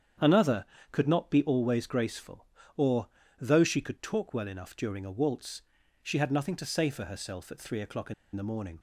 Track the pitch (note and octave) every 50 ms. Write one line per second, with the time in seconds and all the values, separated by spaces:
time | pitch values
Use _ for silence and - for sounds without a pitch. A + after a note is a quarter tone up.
0 | _ _ _ - D#3 D3 F3 G#3+ G#3 C#3+ A#2 G2 - _ - - - _ - -
1 | B2 C#3+ E3 E3+ - _ - C#3+ C#3+ D#3 C3 B2+ A#2 A#2+ A#2+ A#2+ A2+ - - B2
2 | A2+ A2 - - - - - - _ _ _ _ - - _ - C#3+ C3 B2 A#2+
3 | G2+ _ _ _ _ _ _ _ C3 A2+ D3 D#3+ E3 - - D3 - - A2+ _
4 | - - - A3 G3 - - A#2 G#2 G2+ F#2+ F#2 F2+ - - - B2 A2 G2 G2
5 | F#2+ G2 F#2+ G#2+ D3 D3+ B2 - - - - - _ _ _ _ _ _ _ _
6 | _ - - C#3+ D3 C3 C#3 D3 C#3+ - F3+ - D3+ - - - D#3+ D3 C#3 -
7 | G2+ F2 G2 F2+ - - G2 F2+ - - - - - - B2 G#2+ G#2 - - A#2
8 | G#2 - A2 _ _ _ - G2+ G2+ G#2+ A2+ A2 G2+ F2+ E2 D#2